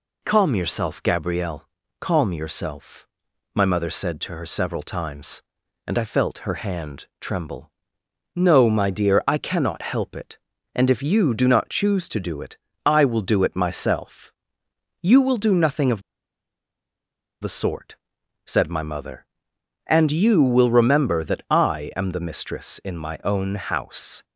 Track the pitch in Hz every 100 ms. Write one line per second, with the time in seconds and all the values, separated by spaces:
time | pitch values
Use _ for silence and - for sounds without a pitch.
0 | _ _ - 214 180 107 85 - 87 -
1 | - 87 85 87 85 76 _ _ _ _
2 | - 165 110 82 78 - 82 73 - -
3 | _ _ _ _ _ - 95 90 82 -
4 | 92 78 - 82 82 - 90 85 - 92
5 | 80 73 - - _ _ _ _ - 98
6 | 113 147 92 - - 90 104 90 76 71
7 | - _ - 95 78 67 76 _ _ _
8 | _ _ _ 175 180 147 117 110 101 98
9 | 101 98 - 151 - 180 120 - - 123
10 | 98 78 - - _ _ _ - 127 120
11 | 139 214 165 113 127 120 - - 202 202
12 | - 107 90 73 69 - _ _ - 151
13 | 139 113 95 104 92 92 90 - 113 82
14 | - - - _ _ _ _ _ _ _
15 | 170 262 262 240 220 185 156 - 135 107
16 | - _ _ _ _ _ _ _ _ _
17 | _ _ _ _ 104 - 101 76 - -
18 | _ _ _ _ - 107 80 82 78 76
19 | 69 64 _ _ _ _ _ _ - 160
20 | 156 151 220 202 131 123 123 120 117 147
21 | 123 82 80 98 _ 160 135 76 73 -
22 | 95 85 85 - - 78 - - 98 87
23 | 78 80 98 101 95 98 - 76 - -
24 | - - _